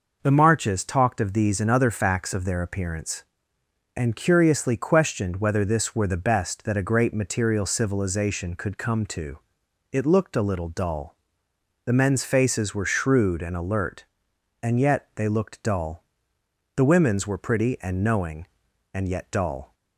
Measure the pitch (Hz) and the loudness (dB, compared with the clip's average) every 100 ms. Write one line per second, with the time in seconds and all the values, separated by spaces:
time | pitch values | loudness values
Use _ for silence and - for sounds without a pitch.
0 | _ _ 143 143 160 160 113 92 - 139 | _ _ 2 6 6 4 0 -2 -2 0
1 | 123 - 101 104 107 98 107 127 127 - | 0 0 -2 2 2 2 2 2 2 2
2 | 98 92 - 98 92 90 87 98 87 80 | 0 0 -4 -6 -4 -4 -4 -6 -6 -6
3 | - - _ _ _ _ _ _ _ - | -8 -12 _ _ _ _ _ _ _ -4
4 | 123 110 - 175 165 147 - 117 - 160 | -2 -2 2 4 4 2 0 -4 2 2
5 | 156 - 92 92 107 104 98 110 - 117 | 2 -4 -6 0 0 2 0 0 -2 -2
6 | 101 90 104 110 87 - - 104 90 113 | -2 0 2 0 0 -8 -4 -4 0 2
7 | 117 107 104 - 113 107 95 - 110 101 | 2 0 -4 0 0 0 -2 -2 -2 0
8 | 98 101 104 - 90 85 104 95 127 113 | -2 0 -2 -2 -6 -6 -6 -6 -4 -2
9 | 104 - 76 71 _ _ _ _ _ 135 | -2 -6 -8 -12 _ _ _ _ _ -2
10 | 131 190 - 123 104 90 85 80 87 78 | 2 2 2 -2 -2 -2 -4 -4 -4 -4
11 | 73 _ _ _ _ _ _ _ - 127 | -8 _ _ _ _ _ _ _ 0 2
12 | 135 131 - 135 131 - 104 101 92 - | 2 0 2 2 2 0 -4 -4 -4 -2
13 | 135 135 98 82 85 87 87 107 87 - | 2 4 4 0 -4 -6 -2 -2 -4 -8
14 | _ _ _ _ _ _ 117 120 143 143 | _ _ _ _ _ _ -2 2 2 0
15 | _ - 107 110 104 - 113 95 80 82 | _ -4 -2 -2 -4 -6 -4 -2 -4 -10
16 | _ _ _ _ _ _ _ - 135 180 | _ _ _ _ _ _ _ 0 4 6
17 | 147 101 101 95 - 110 117 - 92 92 | 4 2 -2 -6 -2 0 0 -2 -4 -2
18 | 107 110 85 78 87 _ _ _ _ 95 | 0 0 -2 -10 -16 _ _ _ _ -6
19 | 95 90 - 104 87 67 - _ _ | -4 -4 -4 -4 -4 -6 -12 _ _